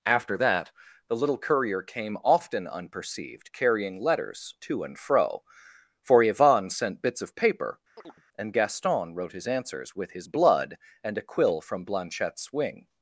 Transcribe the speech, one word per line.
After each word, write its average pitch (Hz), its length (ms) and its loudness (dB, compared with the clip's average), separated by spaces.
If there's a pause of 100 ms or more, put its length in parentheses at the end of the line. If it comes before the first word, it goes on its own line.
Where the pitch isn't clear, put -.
After 117 320 2
that 92 340 2 (360)
the 117 80 -2
little 135 220 -2
courier 117 440 0
came 107 420 -8
often 123 440 2
unperceived, 85 840 -12
carrying 104 480 0
letters 101 640 -4
to 113 220 -4
and 69 140 -10
fro; - 460 2 (600)
for 120 200 6
Yvonne 110 460 6
sent - 320 -4
bits 123 220 -2
of - 120 -12
paper, - 440 -2 (580)
and 107 160 -8
Gaston 107 600 0
wrote 87 200 -6
his 92 120 -10
answers 120 480 -6
with 92 180 -8
his 90 160 -12
blood 95 520 4 (240)
and 107 160 -4
a 101 40 -4
quill 98 380 2
from 92 240 -8
Blanchette's 92 680 -6
wing. 135 340 -6 (160)